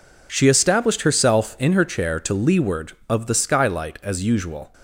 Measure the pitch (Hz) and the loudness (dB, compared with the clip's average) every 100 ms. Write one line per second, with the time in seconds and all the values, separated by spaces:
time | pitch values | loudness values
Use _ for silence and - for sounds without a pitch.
0 | - - - - 135 135 - 208 240 208 | -20 -20 -10 2 4 4 2 2 0 0
1 | 160 - 127 110 110 - 135 185 170 - | -2 2 2 2 0 -2 0 2 0 -2
2 | 85 80 - 98 127 185 113 80 78 - | -2 -4 -4 0 2 2 0 -4 -8 -18
3 | - 117 113 113 - 143 127 85 78 - | -4 -4 0 -2 0 0 0 -2 -8 -10
4 | 101 90 101 117 90 76 76 - | -8 -4 0 0 -2 -10 -14 -20